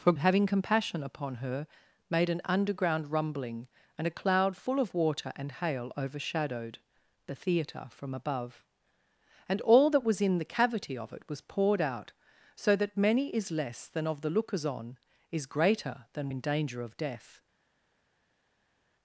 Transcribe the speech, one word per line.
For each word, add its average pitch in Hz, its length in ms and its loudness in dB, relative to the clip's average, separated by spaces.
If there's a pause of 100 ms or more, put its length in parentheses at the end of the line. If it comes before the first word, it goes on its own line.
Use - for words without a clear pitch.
For 175 160 6
Having 185 280 4
compassion 196 560 0
upon 139 340 -8
her, 135 300 -6 (420)
made 170 220 2
an 170 160 0
underground 175 680 0
rumbling 139 560 -2 (300)
and 156 80 -4
a 170 60 0
cloud 190 440 2
full 262 240 -2
of 226 140 -2
water 160 420 0
and 139 180 -8
hail 131 440 -4
overshadowed 135 800 -4 (480)
(the - 80 -8
theater) 151 560 -2
from 135 240 -10
above, 127 500 -6 (880)
and 196 120 0
all 269 280 8
that 277 140 4
was 214 180 2
in 190 160 4
the 160 80 0
cavity 233 500 0
of 113 160 -8
it - 160 -14
was 147 140 -8
poured 196 400 2
out, 127 300 -2 (440)
so 202 200 4
that 202 200 -2
many 226 380 2
is 214 160 -2
less 143 380 -4
than 156 180 -4
of 151 160 -2
the 156 80 -2
lookers 165 360 -2
on 120 340 -6 (320)
is 147 160 -6
greater 147 680 0
than 143 160 -6
in 135 140 -6
danger 147 400 -2
of 120 160 -10
death. - 440 -8 (1600)